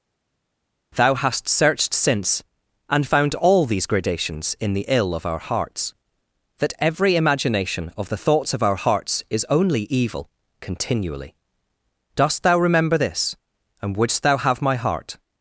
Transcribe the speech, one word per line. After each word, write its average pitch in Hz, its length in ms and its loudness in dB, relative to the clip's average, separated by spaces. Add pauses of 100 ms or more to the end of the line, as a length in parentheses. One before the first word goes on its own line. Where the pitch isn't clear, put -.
(960)
Thou 131 200 4
hast - 340 -4
searched - 420 0
since, - 520 -2 (460)
and 147 180 0
found 147 280 2
all 180 280 4
these 110 220 0
gradations 87 760 -4
in 101 140 0
the 98 140 -2
ill 104 260 0
of 82 100 -6
our 82 140 -2
hearts, - 560 -6 (640)
that - 220 -2
every 170 360 0
imagination 120 800 0
of 101 140 -6
the 104 80 -4
thoughts 151 380 0
of 120 100 -2
our 101 120 2
hearts - 540 -2
is 110 200 -2
only 151 340 2
evil 113 440 -2 (340)
continually. 87 760 -4 (800)
Dost 143 260 2
thou 180 160 4
remember 165 400 4
this, 131 400 -2 (480)
and 98 140 -4
wouldst 113 260 0
thou 143 140 4
have 127 260 0
my 135 140 0
heart? 104 400 -4 (240)